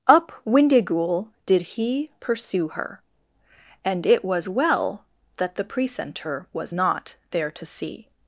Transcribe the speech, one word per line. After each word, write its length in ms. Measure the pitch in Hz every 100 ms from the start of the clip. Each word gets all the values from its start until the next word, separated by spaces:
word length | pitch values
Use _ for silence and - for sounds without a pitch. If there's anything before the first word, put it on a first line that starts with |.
| -
Up 240 | 311 339 -
Windyghoul 800 | - 262 285 262 185 165 170 175 220 _
did 160 | - 185
he 500 | 175 - 233 262 302 _
pursue 500 | - 233 - 185 156
her, 320 | - - - _ _ _ _ _ _ _ _
and 220 | 190 180
it 180 | 180 233
was 260 | 185 180 175
well 560 | 196 320 220 92 202 _ _ _ -
that 180 | 180
the 80 | -
precentor 840 | - - 262 - 147 - 160 139 -
was 200 | 160 160
not 460 | 170 185 - - - _
there 200 | 175 156
to 140 | -
see. 440 | - - 160 - - _